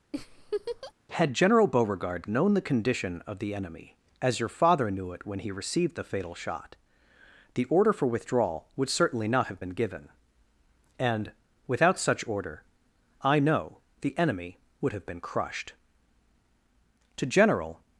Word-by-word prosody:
Had 160 -8 +1
General 210 - +7
Beauregard 100 - -1
known 175 - +3
the 190 - +3
condition 115 - -1
of 105 -3 -10
the 105 -2 -4
enemy 95 -5 -10 0.3
as 125 -5 +2
your 115 -2 -1
father 165 - +4
knew 95 -2 -6
it 90 - -14
when 100 -1 -6
he 105 - -7
received 140 - -2
the - - -6
fatal 85 -3 -6
shot, - - -8 0.8
the 125 - 0
order 205 +9 +5
for 145 - -1
withdrawal 115 - -1
would 135 -1 -1
certainly 130 -7 +2
not 125 0 +2
have 100 -2 -11
been 90 -1 -9
given, 90 - -5 0.9
and, 110 -6 -1 0.3
without - - +4
such - - 0
order, - - -6 0.6
I 140 +2 +5
know 150 +1 +1 0.2
the 140 - -4
enemy 90 - -1 0.2
would - - 0
have - - -9
been 85 - -10
crushed." - - -5 1.4
To - - -2
General 80 +1 +4
115 Hz, 145 wpm, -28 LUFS, 95-140 Hz, 1.4 s, General